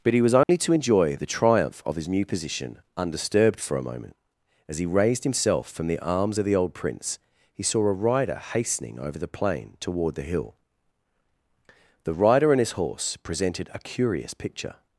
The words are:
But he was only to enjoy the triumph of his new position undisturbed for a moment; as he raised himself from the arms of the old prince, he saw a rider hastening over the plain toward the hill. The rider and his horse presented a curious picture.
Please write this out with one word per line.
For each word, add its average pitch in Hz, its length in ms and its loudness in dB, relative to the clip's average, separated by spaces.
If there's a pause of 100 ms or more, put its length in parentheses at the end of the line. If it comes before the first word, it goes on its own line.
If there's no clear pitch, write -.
But 117 100 4
he 120 80 6
was 117 120 4
only 143 240 6
to 170 160 2
enjoy 104 460 4
the 76 100 -8
triumph 110 580 2
of 76 100 -4
his 78 120 -6
new 95 180 0
position 73 540 -8 (180)
undisturbed 92 640 2
for - 180 -4
a 65 60 -4
moment; 60 320 -10 (540)
as 76 100 -8
he 90 80 -2
raised 101 380 2
himself 107 460 0
from 82 160 -6
the 82 120 -2
arms 98 400 -2
of 104 80 0
the 101 100 2
old 90 200 0
prince, - 440 -6 (340)
he 98 100 -10
saw 113 180 0
a 104 120 2
rider 117 420 0
hastening 60 640 -4
over 71 200 -8
the 76 80 -4
plain 71 520 -4
toward 85 380 -2
the 71 60 -6
hill. 73 340 -4 (1500)
The 82 100 -4
rider 120 380 6
and 135 80 6
his 117 140 2
horse - 440 -6
presented 87 560 -4
a - 60 -12
curious 95 560 -4
picture. - 400 -10 (240)